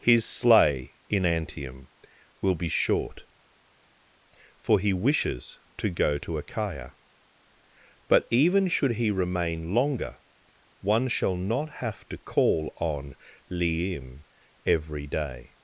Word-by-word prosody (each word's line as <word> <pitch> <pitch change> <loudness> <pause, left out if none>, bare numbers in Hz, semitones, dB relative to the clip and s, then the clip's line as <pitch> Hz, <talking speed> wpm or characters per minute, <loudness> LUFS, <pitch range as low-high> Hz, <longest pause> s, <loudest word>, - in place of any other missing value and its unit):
His 115 -2 +6
slay 75 - +5
in 95 -3 +2
Antium 70 -6 -4 0.5
will 95 -1 +2
be 85 0 -3
short, - - 0 1.3
for 105 -3 +2
he 100 0 +1
wishes 105 - 0 0.2
to 105 - -1
go 75 -4 +1
to 80 +1 -5
Achaia. 80 - -5 1.1
But - - +4
even 175 - +4
should 140 -7 +2
he 115 -1 0
remain 90 -2 -1
longer. 130 +2 0 0.6
One 110 +6 +2
shall 95 -6 0
not 115 +12 -2
have 115 -4 -5
to - - -6
call 80 -1 +1
on 70 -4 -3 0.3
liim 85 -6 -2 0.4
every 75 -2 0
day. 65 -4 -5
90 Hz, 115 wpm, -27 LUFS, 75-115 Hz, 1.3 s, His